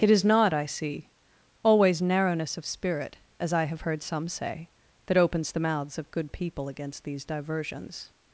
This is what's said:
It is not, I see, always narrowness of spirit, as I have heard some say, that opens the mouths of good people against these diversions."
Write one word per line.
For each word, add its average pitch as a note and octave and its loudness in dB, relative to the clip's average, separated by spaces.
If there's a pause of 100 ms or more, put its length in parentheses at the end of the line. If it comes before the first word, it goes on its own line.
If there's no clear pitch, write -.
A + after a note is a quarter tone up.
It G#3+ 6
is G3+ 6
not, G#3+ 4
I D3+ -2
see, D3 -8 (580)
always G3+ 6
narrowness F3+ 0
of D#3+ -12
spirit, D#3 -4 (220)
as E3+ -2
I E3 2
have D#3 -6
heard D#3 -2
some D#3+ -4
say, - -8 (380)
that F3+ 2
opens E3+ 2
the E3 -4
mouths D3+ -4
of D3+ -10
good D#3+ -6
people C#3 -6
against C#3 -10
these C#3+ -8
diversions." D#3 -8 (260)